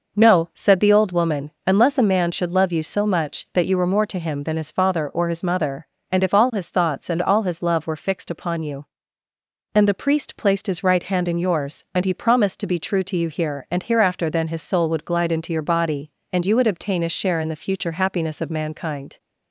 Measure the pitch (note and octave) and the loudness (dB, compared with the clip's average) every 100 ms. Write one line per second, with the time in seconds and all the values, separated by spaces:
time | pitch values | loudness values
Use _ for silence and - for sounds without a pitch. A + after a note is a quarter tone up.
0 | _ G3+ A3+ F3+ E3 - - F#3 G#3 G#3 | _ 4 6 6 2 -2 2 4 6 4
1 | G#3 F3 E3 D3 C#3+ _ - G3 C4 C#4 | 4 0 0 -2 -6 _ 0 4 4 4
2 | G#3+ F#3 F3 - F3 F3+ F#3+ E3 D#3 G3+ | 2 2 0 -2 -2 0 0 0 -2 -2
3 | G#3 F3+ D3+ - - F#3 F3 F#3 F3+ G3 | 0 0 -2 -8 -4 -2 0 0 2 0
4 | G#3 F#3 D#3+ C#3+ C#3+ D#3+ D#3 - F#3+ F3 | 0 -4 -4 -4 -4 -4 -4 0 0 0
5 | D3+ - E3+ E3 F3+ F3+ D3 C#3 - _ | -2 -2 -2 -2 -2 -2 -2 -4 -12 _
6 | _ F#3 F#3 G3+ B3+ A3+ - F#3+ E3+ C#3 | _ 0 2 4 2 0 -2 0 0 -2
7 | - E3+ - G#3 G3 E3 E3+ E3+ E3 D#3 | -4 -2 2 0 0 -2 0 0 -2 -6
8 | - F#3+ - E3 F3 E3 D3+ C#3 C#3+ _ | -4 -6 -6 -8 -4 -4 -4 -8 -12 _
9 | _ _ _ _ _ _ _ G#3 G#3 G3 | _ _ _ _ _ _ _ 2 2 2
10 | C#4 D4 - - G3+ G3 - F3 F#3 F#3 | 0 0 -2 -2 0 0 -2 0 2 0
11 | - F#3+ F3 E3+ F3+ E3 C#3 - _ F3+ | 0 -2 0 0 0 0 -2 -8 _ -2
12 | F#3 F3+ - B3 G3+ - F3 F3 - G3 | 0 0 2 2 2 -2 -4 -4 0 -2
13 | F#3 F3 E3 - D#3+ C#3+ - F3+ - A#3 | 0 -2 -2 -2 -4 -4 -4 -4 0 2
14 | F#3+ - D#3+ D#3+ D#3+ D#3+ - F3+ E3 D#3+ | 2 0 -2 0 -2 -4 -2 0 2 0
15 | - E3+ E3+ E3 D#3+ D#3+ D3+ E3+ E3 C#3+ | -2 -2 0 -2 -2 -4 0 0 0 -4
16 | D3 _ _ F3+ F#3 A3+ A3+ F3+ - F3+ | -8 _ _ -2 2 2 2 -2 -4 -2
17 | E3 - F#3+ E3+ D#3+ D#3 - F#3+ E3+ D#3+ | -2 -2 -2 -2 -2 -6 -4 -4 -4 -2
18 | F#3+ F3 D#3+ D3+ D3+ D#3 D#3 D3+ E3+ C#3+ | -2 0 -4 -4 -4 -2 -4 -6 -6 -6
19 | C#3 - _ _ _ | -10 -18 _ _ _